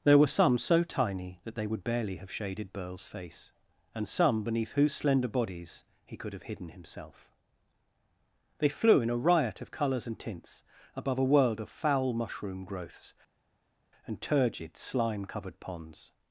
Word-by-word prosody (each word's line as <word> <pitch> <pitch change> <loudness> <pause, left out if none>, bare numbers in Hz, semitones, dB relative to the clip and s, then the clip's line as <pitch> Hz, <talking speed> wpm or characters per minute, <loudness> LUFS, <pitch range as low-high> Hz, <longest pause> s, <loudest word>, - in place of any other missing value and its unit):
There 145 0 +9
were 150 +1 +8
some 125 -2 +5
so 165 +8 +4
tiny 95 - -3
that 115 - -9
they 110 -2 -3
would 110 +1 -4
barely 115 -5 -2
have 95 +3 -13
shaded 100 -1 -5
Burl's 90 -1 -8
face, 90 -2 -11 0.4
and 110 -2 -4
some 125 - +3
beneath 115 -1 -1
whose 145 +1 +3
slender 135 -3 +2
bodies 95 -8 -4 0.2
he - - -11
could - - -8
have - - -10
hidden 90 - -8
himself. 85 0 -15 1.3
They 150 - +4
flew 220 - +6
in 115 - 0
a 120 - 0
riot 165 +5 +3
of - - -10
colors 135 -6 -1
and 115 - -5
tints 95 -8 -10 0.3
above 130 -1 -2
a - - +3
world 130 -5 +5
of 110 - -7
foul 135 -4 +1
mushroom 100 -4 -5
growths, 95 -4 -10 0.9
and - - -7
turgid, 120 - 0
slime 115 -5 -2
covered - - -9
ponds. 80 -4 -11
115 Hz, 165 wpm, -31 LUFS, 95-135 Hz, 1.3 s, There